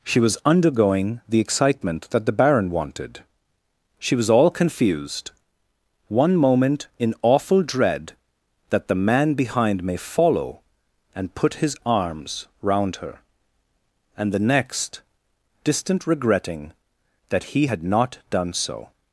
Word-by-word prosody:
She 125 - +2
was 115 -4 +3
undergoing 120 - +3
the 115 +1 +2
excitement 110 - 0
that 115 -3 -1
the - - +1
baron 115 -4 +3
wanted. 80 -6 -7 0.8
She - - 0
was 115 -2 -1
all 115 +10 +7
confused, 150 - -2 0.8
one 135 - +3
moment 135 -2 +3
in 115 -2 -1
awful 145 +11 +4
dread 130 -8 -1 0.6
that - - -1
the 100 - 0
man 125 +11 +2
behind 120 -8 -1
may 90 -1 -4
follow 60 - 0 0.5
and 95 -1 -8
put 155 - 0
his 155 -3 -2
arms 85 -11 -3
round 100 -2 -1
her, - - -13 1.0
and 105 -1 -3
the 100 - -1
next 130 +4 0 0.6
distant 180 +4 -1
regretting 105 - -1 0.6
that - - -2
he 145 +2 0
had 135 - -3
not 120 +7 0
done 90 -1 -2
so. - - -4
115 Hz, 130 wpm, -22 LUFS, 95-140 Hz, 1.0 s, all